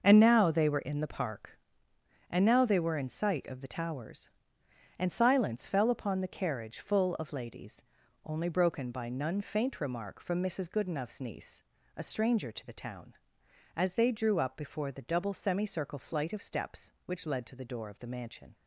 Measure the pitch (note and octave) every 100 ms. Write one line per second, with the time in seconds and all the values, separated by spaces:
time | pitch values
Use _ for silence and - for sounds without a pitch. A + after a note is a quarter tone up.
0 | G3 G#3+ A3+ A#3 F3+ D#3+ D3+ C#3+ - D3
1 | D3+ - A#2 G#2+ - - _ _ _ _
2 | _ _ _ F3+ G3+ B3 B3 F#3+ E3 D#3
3 | C3+ - G#3 D#3 - B2+ C3+ - E3 C#3+
4 | A2+ - - _ _ _ _ _ _ -
5 | F3+ - A#3 C4+ D#3+ A2+ - G3 A3+ A#3+
6 | G3+ F#3+ F#3 - F3+ C3 A2 - - G3+
7 | F#3 - D#3 C#3 A#2+ - G#2+ - _ _
8 | _ _ - D#3 F3 E3+ F3 D#3+ B2 B2
9 | A#2+ B2+ D3+ G3 - G#3+ B3+ - C#3 B2
10 | G#2 - - F3 F3+ - F3 G#3+ F#3 D#3
11 | B2 - B2 E2 - - _ _ _ -
12 | D3 - A3+ A#3 C#3 - - - A#2+ F#2+
13 | - - _ _ _ _ _ - F#3 -
14 | A#3+ A3 A3 F#3+ - - D3 - C#3+ C3+
15 | A#2+ E3+ G3 G3 F#3 F#3 G#3 - C#3+ C#3
16 | - D3+ D#3 G#3 - C#3+ F2 - - _
17 | - F3+ D#3 C3+ B2+ B2 B2 A#2+ G#2+ G2+
18 | A#2+ B2 A#2 - - -